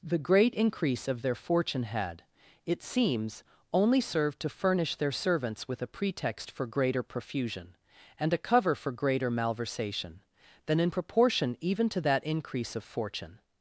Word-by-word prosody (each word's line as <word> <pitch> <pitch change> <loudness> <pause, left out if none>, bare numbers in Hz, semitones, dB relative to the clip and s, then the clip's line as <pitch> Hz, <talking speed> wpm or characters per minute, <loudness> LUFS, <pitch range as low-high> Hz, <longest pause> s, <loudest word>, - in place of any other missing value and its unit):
The 170 0 0
great 195 +9 +5
increase 175 - +1
of 130 -3 -2
their 125 -1 0
fortune 170 -4 0
had, 100 -7 -5 0.4
it 170 +1 -1
seems, 120 - -1 0.3
only 220 +9 +5
served 150 - -1
to 155 - -2
furnish 180 -1 +1
their 145 -1 -1
servants 125 -3 -1
with 130 -1 -5
a - - -8
pretext 195 -2 -3
for 135 - -5
greater 130 +1 0
profusion, 115 -9 -6 0.4
and 155 +2 +1
a 170 - +3
cover 245 +1 +4
for 140 - -5
greater 130 0 0
malversation, 115 -6 -3 0.4
than 155 +1 +2
in 170 +1 +4
proportion 180 - +2
even 195 +7 +1
to 190 -4 -2
that 140 -4 +3
increase 155 -6 -3
of - - -5
fortune. - - -7
145 Hz, 160 wpm, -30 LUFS, 120-175 Hz, 0.4 s, great